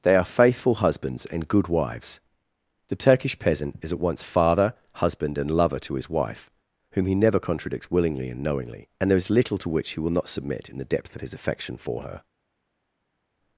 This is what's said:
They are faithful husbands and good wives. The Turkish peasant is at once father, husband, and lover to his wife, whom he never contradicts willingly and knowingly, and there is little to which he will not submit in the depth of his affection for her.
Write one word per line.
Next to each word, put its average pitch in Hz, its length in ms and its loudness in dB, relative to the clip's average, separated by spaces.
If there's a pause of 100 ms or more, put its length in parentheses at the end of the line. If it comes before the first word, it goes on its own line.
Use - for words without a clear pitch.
They 92 120 6
are 92 100 4
faithful 123 520 4
husbands 69 500 -2
and 82 240 -6
good 101 180 2
wives. 67 540 -4 (680)
The - 80 -4
Turkish 131 420 4
peasant 71 440 -2
is 80 100 -6
at 82 80 -2
once 82 240 -2
father, 85 500 4 (200)
husband, 76 440 -2
and 71 140 -2
lover 80 300 2
to - 140 -6
his 65 140 -6
wife, 69 400 -4 (440)
whom 95 120 0
he 95 100 0
never 101 240 4
contradicts - 520 -6
willingly 78 380 0
and 62 120 -8
knowingly, 64 460 -4 (140)
and 95 100 2
there 95 60 6
is 90 120 -2
little 107 280 2
to 90 120 -6
which 80 220 -2
he - 80 -8
will 80 120 -2
not 87 180 -2
submit 67 400 -6
in - 80 -14
the 67 140 -8
depth - 260 -4
of - 60 -12
his - 120 -10
affection - 440 -6
for 60 260 -8
her. - 180 -14 (1400)